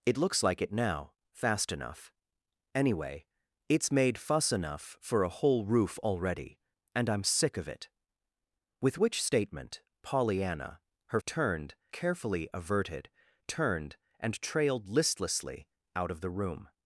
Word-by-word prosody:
It 125 +1 +4
looks 175 - +3
like 95 -2 +3
it - - -1
now, 105 -10 -1 0.2
fast - - +1
enough. - - -9 0.6
Anyway, 135 -4 0 0.4
it's 155 +1 +4
made 130 -4 +5
fuss 155 +6 +3
enough 75 -5 -4
for - - +2
a 90 - +2
whole 125 - +3
roof 110 -1 +2
already, 95 -4 -3 0.4
and 120 -1 +2
I'm 105 -3 0
sick - - +4
of - - -6
it!" - - -10 0.9
With 135 +6 +2
which 225 +3 +3
statement, - - -1 0.2
Pollyanna, 95 - -1 0.3
her - - 0
turned 75 -3 -1
carefully 115 - -2
averted, 100 +2 -3 0.4
turned 75 -3 -1 0.2
and 110 -1 -3
trailed 135 -9 +1
listlessly 155 +10 +1 0.3
out 90 0 -2
of 85 -4 -6
the 95 - -4
room. 95 -3 -5
105 Hz, 135 wpm, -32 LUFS, 90-135 Hz, 0.9 s, made